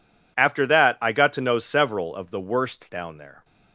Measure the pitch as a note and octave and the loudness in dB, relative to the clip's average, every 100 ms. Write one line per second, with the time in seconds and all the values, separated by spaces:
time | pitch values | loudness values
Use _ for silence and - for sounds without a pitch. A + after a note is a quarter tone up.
0 | _ _ _ - C#3 - C3+ D#3 C3+ - | _ _ _ 0 0 2 2 4 4 2
1 | A2+ A2 C#3+ C3+ B2+ A#2+ - D3 C#3+ G#2 | -2 2 0 2 -2 -2 0 0 0 -2
2 | E2 - F2 G2 F#2+ B2 B2+ - - F2+ | -6 -8 -10 -10 -4 -4 -4 -8 -14 -12
3 | E2+ D2+ C#2+ C#2 _ _ _ | -12 -14 -20 -20 _ _ _